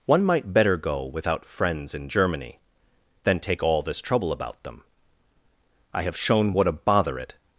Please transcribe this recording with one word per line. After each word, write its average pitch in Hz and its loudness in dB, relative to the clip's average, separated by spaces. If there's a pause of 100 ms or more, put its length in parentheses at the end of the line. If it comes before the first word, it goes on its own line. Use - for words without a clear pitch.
One 170 4
might 151 0
better 104 4
go 71 -4
without 80 -4
friends 80 -4
in 71 -10
Germany 80 0 (640)
than 92 2
take 90 -4
all 80 2
this 78 -6
trouble 104 0
about 69 -8
them. 58 -14 (1080)
I - -2
have 87 -4
shown 107 2
what 92 4
a 85 2
bother 80 0
it - -12 (220)